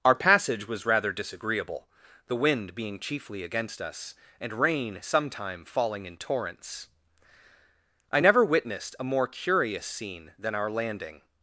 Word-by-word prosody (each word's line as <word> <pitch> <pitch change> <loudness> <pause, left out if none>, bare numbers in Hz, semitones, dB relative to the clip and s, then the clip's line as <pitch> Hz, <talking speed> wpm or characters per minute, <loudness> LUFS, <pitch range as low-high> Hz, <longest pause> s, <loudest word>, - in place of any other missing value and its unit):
Our 130 0 +8
passage 175 - +5
was 110 -2 -6
rather 110 -1 +4
disagreeable, - - -4 0.4
the 125 - -3
wind 120 -8 +2
being 105 -4 -7
chiefly 105 -9 -7
against 110 +6 -4
us, - - -8 0.2
and 120 -2 -7
rain 120 - +1
sometime 105 - -1
falling 105 0 -2
in 85 -1 -14
torrents. - - -5 1.2
I 145 - +5
never 205 +10 +8
witnessed 120 - -1
a - - -5
more 130 0 +1
curious - - 0
scene 85 -6 -8
than 110 -1 -3
our 105 +1 -1
landing. 105 -10 -5
110 Hz, 140 wpm, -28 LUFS, 100-130 Hz, 1.2 s, Our